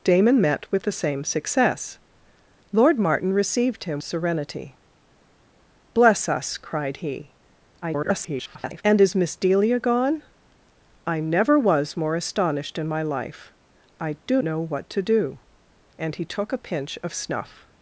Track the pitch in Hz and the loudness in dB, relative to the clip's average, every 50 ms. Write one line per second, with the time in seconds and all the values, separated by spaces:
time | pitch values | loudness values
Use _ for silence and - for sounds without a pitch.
0 | _ - 180 180 202 226 269 254 180 147 147 - - - - 196 - 214 196 - | _ 4 4 6 6 6 6 4 4 2 0 -2 -4 -4 -4 -2 -2 -2 -4 -2
1 | - 151 139 139 147 - - 156 - - - 262 247 180 - - - - - - | -4 -4 -4 -4 -6 -4 -4 -4 -4 -2 0 2 2 2 0 -4 -10 -16 -16 -20
2 | _ _ _ _ _ _ _ _ _ _ _ _ _ _ - 214 240 311 339 233 | _ _ _ _ _ _ _ _ _ _ _ _ _ _ 2 4 4 4 4 4
3 | 196 165 151 - - 185 190 202 202 - - 247 240 254 220 - - 175 147 147 | 2 2 2 2 0 0 0 0 0 0 0 0 0 0 -2 -4 -6 -6 -6 -6
4 | - - - 165 165 170 170 160 147 - - 156 - 139 - _ _ _ _ _ | -6 -6 -6 -2 -2 -2 -2 -2 -4 -6 -8 -12 -12 -12 -16 _ _ _ _ _
5 | _ _ _ _ _ _ _ _ _ _ _ _ _ _ _ _ _ _ _ 226 | _ _ _ _ _ _ _ _ _ _ _ _ _ _ _ _ _ _ _ 6
6 | 240 226 202 - - - 143 127 143 - - - - - - 151 147 139 143 - | 6 6 6 4 0 -2 -2 -4 -4 -8 -12 -12 -10 -6 -6 -4 -4 -4 -6 -6
7 | 180 147 131 - 147 - _ _ _ _ _ _ _ _ _ _ 175 165 156 143 | -8 -8 -8 -8 -12 -16 _ _ _ _ _ _ _ _ _ _ -8 -6 -4 -4
8 | 147 - 202 - - - 147 127 - - - - - 110 - - - 208 214 202 | -2 -2 -2 -4 -4 -6 -6 -6 -8 -10 -14 -12 -10 -10 -10 0 2 4 6 6
9 | 196 185 - 196 180 160 - _ - 185 190 196 208 226 247 240 - 240 240 240 | 6 6 6 0 0 0 -2 _ 2 2 4 4 4 2 2 0 2 0 0 2
10 | 254 277 320 302 - _ _ _ _ _ _ _ _ _ _ _ _ _ _ _ | 2 0 -2 -2 -6 _ _ _ _ _ _ _ _ _ _ _ _ _ _ _
11 | _ - 165 160 156 160 160 180 220 254 294 302 240 202 170 143 147 - - 165 | _ -4 -2 -2 0 0 2 2 4 4 4 4 6 4 4 4 2 -2 -4 -4
12 | 156 156 160 170 - - - 220 185 165 147 143 147 - - 165 156 160 156 156 | -2 -2 -2 -2 -4 -4 -2 0 0 0 0 -2 -6 -6 -6 -6 -4 -4 -4 -4
13 | 156 151 143 127 123 - - - - - _ _ _ _ _ _ _ _ _ _ | -2 -4 -4 -4 -6 -8 -12 -16 -20 -20 _ _ _ _ _ _ _ _ _ _
14 | 170 156 151 _ _ - 254 262 247 165 160 160 165 160 151 139 - _ - 202 | -6 -6 -6 _ _ 0 0 0 2 0 -2 -4 -4 -4 -6 -6 -6 _ -6 -4
15 | 190 214 220 220 175 135 139 127 _ _ _ _ _ _ _ _ _ _ _ - | 0 2 2 2 2 -2 -6 -12 _ _ _ _ _ _ _ _ _ _ _ -6
16 | 160 160 147 - 170 - - - 202 - 269 240 - - 185 151 135 147 - - | -6 -6 -4 -6 -8 -6 -4 -6 -4 -4 -4 -8 -6 -6 -4 -4 -4 -6 -10 -8
17 | - 175 - - - - 147 110 - - - - - _ _ _ | -8 -8 -8 -8 -6 -4 -6 -6 -6 -8 -16 -20 -20 _ _ _